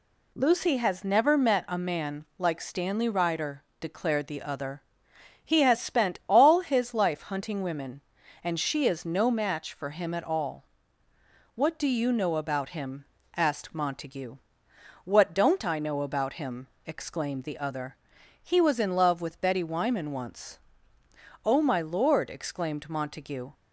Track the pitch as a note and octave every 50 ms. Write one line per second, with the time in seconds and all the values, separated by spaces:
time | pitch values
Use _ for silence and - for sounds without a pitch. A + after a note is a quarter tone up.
0 | _ _ _ _ _ _ _ - C4 D4+ F4 - - F4+ C#4 B3 A#3+ G#3 F3+ F#3
1 | - G3 G3 G#3+ A3+ C#4+ D4+ C#4+ C4 A#3 G#3 F3+ - - F3+ F3 F3+ F3+ F3 E3+
2 | D3+ D3 D3 D3 D#3 _ _ - F#3 F3 E3 E3 - - - F#3 F3 F#3 G3+ A3
3 | A#3 A#3 G3+ G3 F3+ E3+ D#3+ D#3+ D#3 D3 C#3 C#3 _ _ _ _ - D#3+ - -
4 | - E3+ D3+ D3 C#3+ - D3 C#3 - D3 C#3+ C3 C#3+ C3+ C#3 C#3 _ _ _ _
5 | _ _ _ - - - _ _ _ - D#4 D#4+ C#4 C4 A#3 A#3+ - - _ A#3+
6 | G#3 F#3 F3 - _ - G3 A3+ C4+ D4+ E4 F4+ F4 - C#4+ B3+ B3 - - A3
7 | G#3 F3+ D3 - - - G3 F#3+ F#3+ - G#3 G3 F#3+ F3+ D#3+ D3 C3+ C3 B2 C#3+
8 | _ _ _ _ _ - - - - F3 E3 D#3+ - - - G#3 - A3+ F3 D#3
9 | - E3+ E3 F#3 A3 B3+ A#3 A3 G#3+ G3+ E3 D#3 - - - _ D#3 C#3+ D3 E3
10 | F3 E3 E3+ E3+ - - D#3+ D#3+ D3 C3 C#3 C3+ _ _ _ _ _ _ _ _
11 | _ _ _ _ _ _ _ _ _ _ _ - C4 D#4+ D#4+ _ D4 C#4 B3+ A3+
12 | A#3 B3+ B3 A3+ G3 F3 D#3+ D#3 D3 D#3 D3 C#3+ C3+ - - D#3+ C#3 C3 C3 C#3+
13 | C#3 _ _ _ _ _ - - E3+ D3+ C#3+ - - - - D#3+ D3+ C#3+ C3 -
14 | - C3 - C3+ C3+ A#2 B2+ C3 _ _ _ _ _ _ _ - - - - -
15 | _ F3+ G3 G#3+ F#3+ F3 E3 G3 G3+ C#4 F#4 F#4 - F#3+ D#3+ D#3 D3+ D3+ D3 C#3+
16 | C#3+ C#3 D3 C#3 C3+ C3+ - - D#3 C3 A#2+ B2 C3 _ _ _ _ - D3+ -
17 | - - - F3 D3 C#3+ C#3 C3 B2+ D#3 C#3 - C#3+ C#3 C3 C3 B2+ C3 - _
18 | _ _ _ _ - - _ _ _ - F4 F4+ E4+ D#4 C4 A3+ G#3+ F#3+ F3+ F#3
19 | F#3 F3+ F3 E3+ F3 E3 - _ - F#3 F#3+ F#3 E3+ D#3+ D#3+ E3 F#3+ A#3+ B3 G3
20 | D3+ D3 C#3+ C3 B2 A2 E2+ - - - - _ _ _ _ _ _ _ _ _
21 | _ _ _ - - - - - _ G#3 A#3+ D4+ D#4 C#4 G3+ F3 D#3+ D#3 E3 F#3
22 | A#3+ D4+ D4+ G3+ C3+ - - - - - - - F3 D#3 D3+ D3+ C#3+ D3 D#3+ D#3
23 | D3 D3 - E3+ - - C#3+ B2+ B2 C#3 - _ _ _